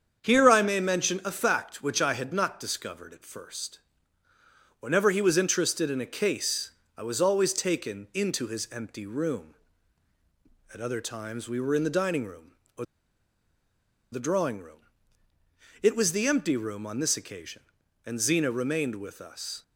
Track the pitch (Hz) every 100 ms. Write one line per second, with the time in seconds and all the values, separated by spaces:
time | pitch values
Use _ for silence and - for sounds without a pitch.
0 | _ _ - 254 262 220 208 196 185 185
1 | - 185 196 - 226 156 - - 143 135
2 | 147 120 135 185 180 - 110 - 104 85
3 | 85 85 - 107 85 - - - _ _
4 | _ _ _ _ _ _ _ _ 117 175
5 | 202 190 196 165 185 - 160 - 156 131
6 | 120 - 208 117 - - - _ _ -
7 | 113 120 185 196 190 - 185 170 120 101
8 | 101 185 202 - 113 113 - 120 113 -
9 | 101 123 165 113 78 _ _ _ _ _
10 | _ _ _ _ _ _ _ 98 120 120
11 | - 117 110 117 113 120 131 147 156 170
12 | 190 160 107 82 82 _ _ - 80 _
13 | _ _ _ _ _ _ _ _ _ _
14 | _ 123 127 190 151 104 82 78 _ _
15 | _ _ _ _ _ _ - - 208 220
16 | 190 190 220 294 175 127 110 101 107 113
17 | 151 - - 95 80 - _ _ _ _
18 | - 117 117 165 143 120 127 160 139 104
19 | 98 - 87 - - - _